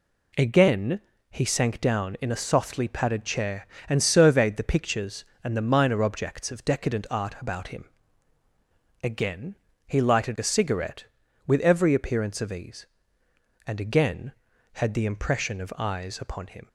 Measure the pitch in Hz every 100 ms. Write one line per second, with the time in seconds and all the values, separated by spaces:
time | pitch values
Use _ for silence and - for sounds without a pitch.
0 | _ _ _ - 123 180 185 101 104 196
1 | _ _ _ - 127 - 120 - 127 110
2 | 95 101 120 117 - 139 - - 117 -
3 | 120 110 - - 101 98 - - - 139
4 | - 180 160 135 110 104 - 170 - 113
5 | 101 - - _ 123 113 110 135 135 107
6 | 107 101 87 - - 120 - 139 139 113
7 | - 113 101 - 113 90 92 - - _
8 | _ _ _ _ _ _ _ _ _ _
9 | 123 110 104 87 151 202 _ _ _ 139
10 | 123 113 117 110 - - 170 98 82 -
11 | - _ _ _ - 139 170 175 175 139
12 | - 117 104 - 101 90 - - - _
13 | _ _ _ _ _ _ - 104 104 147
14 | 135 82 123 _ _ _ _ - 117 113
15 | 107 104 - 135 - 98 90 - 110 92
16 | 92 - - - 95 - -